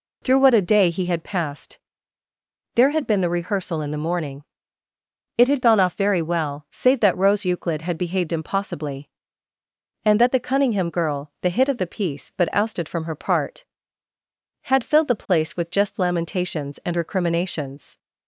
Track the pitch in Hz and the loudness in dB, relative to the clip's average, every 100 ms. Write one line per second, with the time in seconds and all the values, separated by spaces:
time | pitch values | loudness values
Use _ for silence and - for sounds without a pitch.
0 | _ _ - 269 262 233 175 208 180 165 | _ _ 0 4 6 4 4 4 4 0
1 | 175 170 - 185 151 143 - - _ _ | -2 -2 -2 -4 -4 -8 -14 -16 _ _
2 | _ _ _ _ _ _ _ - 269 302 | _ _ _ _ _ _ _ 2 2 2
3 | 220 202 175 175 170 196 - 160 147 147 | 0 0 0 -2 -2 -4 -2 -4 -2 -2
4 | 160 175 151 139 _ _ _ _ _ _ | -2 -2 -4 -8 _ _ _ _ _ _
5 | _ _ _ - 247 277 233 214 185 - | _ _ _ 2 2 4 2 4 2 0
6 | 196 185 160 170 147 143 _ - 247 262 | 0 0 0 -2 -2 -6 _ 0 2 4
7 | 202 185 196 202 180 175 175 156 165 165 | 2 4 2 2 -2 -2 -2 -4 -4 -4
8 | 175 185 165 160 160 196 202 151 147 139 | -2 -2 -2 -4 -2 -4 -4 -6 -6 -6
9 | - _ _ _ _ _ _ _ _ _ | -12 _ _ _ _ _ _ _ _ _
10 | 214 208 247 254 - 269 269 202 170 175 | 0 4 4 2 0 0 2 2 0 0
11 | 160 143 147 _ 180 180 262 247 175 - | -2 -2 -6 _ -4 2 0 0 -4 -2
12 | 185 143 - - 170 - - - - 170 | -4 -4 -12 -2 0 0 -2 -4 -4 -4
13 | 160 151 - 170 139 - _ _ _ _ | -4 -6 0 0 0 -10 _ _ _ _
14 | _ _ _ _ _ _ - 262 - 302 | _ _ _ _ _ _ 0 0 4 2
15 | 294 220 - 170 160 - 170 - 202 - | 2 -4 0 0 0 -4 -2 0 0 0
16 | 180 175 165 185 180 160 143 - 185 170 | 0 0 -2 -2 -2 -4 -6 -6 -4 -4
17 | 165 190 175 165 180 - 135 139 - - | -2 -2 0 0 -2 -4 -6 -10 -16 -20
18 | _ _ | _ _